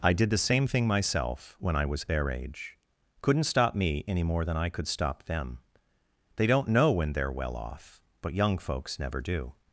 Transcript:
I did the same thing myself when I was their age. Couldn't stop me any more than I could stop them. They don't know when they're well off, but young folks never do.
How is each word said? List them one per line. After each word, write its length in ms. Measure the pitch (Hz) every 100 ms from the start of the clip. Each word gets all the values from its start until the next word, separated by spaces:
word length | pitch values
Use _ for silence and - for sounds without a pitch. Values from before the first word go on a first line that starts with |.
I 100 | 90
did 180 | 90 110
the 60 | 104
same 280 | - 127
thing 220 | 135 127 117
myself 680 | 101 98 80 62 62 - -
when 160 | 90
I 100 | 76
was 200 | 71 71
their 260 | - 78 69
age. 460 | 64 65 - - - _ _ _ _
Couldn't 220 | - 143
stop 320 | 151 131 120
me 280 | 104 90 73 -
any 160 | 90
more 200 | 85 82
than 140 | 82 80
I 100 | 85
could 200 | - 76
stop 400 | - 71 69 -
them. 320 | 82 64 62 _ _ _ _ _ _ _ -
They 100 | 110
don't 220 | 135 120
know 240 | 113 151
when 200 | 92 76
they're 200 | 71 67
well 240 | 65 64 60
off, 440 | 55 - - - _ _
but 120 | 85
young 260 | 87 104 92
folks 420 | - 65 - -
never 200 | 67 67
do. 340 | 67 85 62 - _